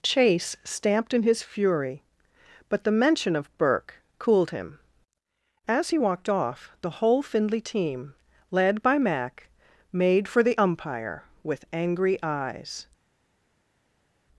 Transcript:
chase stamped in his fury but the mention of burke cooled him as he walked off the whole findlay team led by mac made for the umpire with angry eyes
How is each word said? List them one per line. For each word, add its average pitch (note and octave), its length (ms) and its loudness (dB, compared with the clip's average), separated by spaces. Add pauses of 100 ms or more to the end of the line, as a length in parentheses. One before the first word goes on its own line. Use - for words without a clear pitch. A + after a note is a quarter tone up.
chase G#3+ 600 2
stamped G#3+ 500 -2
in A#3+ 80 2
his A3+ 220 2
fury D#3 600 -2 (680)
but - 160 -2
the G#3+ 60 2
mention A3+ 440 2
of C#3+ 240 -6
burke C3 340 2 (240)
cooled G3 320 2
him F2+ 300 -10 (880)
as C4+ 240 0
he E4 80 0
walked G#3 340 0
off D3+ 400 -2 (120)
the E3+ 200 -6
whole B3 220 2
findlay G#3+ 380 -2
team C#3+ 520 -6 (380)
led G#3+ 320 0
by C#4 160 2
mac C#3+ 500 -2 (420)
made F#3 360 2
for A#3+ 160 2
the A#3+ 140 2
umpire B2+ 680 -2 (200)
with D3+ 280 -6
angry F3 500 -2
eyes C#3+ 680 -8 (1500)